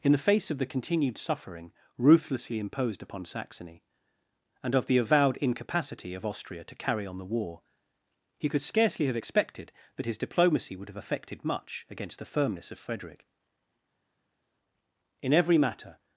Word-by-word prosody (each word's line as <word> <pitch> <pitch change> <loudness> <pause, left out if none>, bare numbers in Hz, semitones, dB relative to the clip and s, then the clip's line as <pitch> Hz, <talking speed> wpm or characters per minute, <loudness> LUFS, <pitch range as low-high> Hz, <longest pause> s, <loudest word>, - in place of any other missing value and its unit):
In 140 - +6
the 145 - +7
face 205 +8 +3
of 155 - -2
the 135 - 0
continued 135 0 -1
suffering 85 0 -6 0.3
ruthlessly 135 -4 +5
imposed 110 +1 -3
upon 95 -2 -10
Saxony, 85 0 -10 0.8
and 125 -1 -2
of 130 -2 +3
the 130 - +5
avowed 135 +2 +5
incapacity 130 - -3
of 95 - -9
Austria 95 -4 -7
to - - -15
carry 105 -2 -2
on 95 -1 -9
the 95 - -9
war, 100 -5 -4 0.8
he 150 - 0
could 145 -1 0
scarcely 215 -1 +3
have 130 -3 0
expected 115 - -1 0.2
that - - -5
his 115 - -2
diplomacy 175 - +2
would 100 +2 -12
have 105 - -13
effected 100 - -6
much - - -4
against - - -9
the - - -9
firmness 135 - -2
of - - -12
Frederick. - - -9 2.0
In 130 - 0
every 170 +1 +6
matter 145 -4 0
130 Hz, 160 wpm, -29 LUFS, 100-150 Hz, 2.0 s, the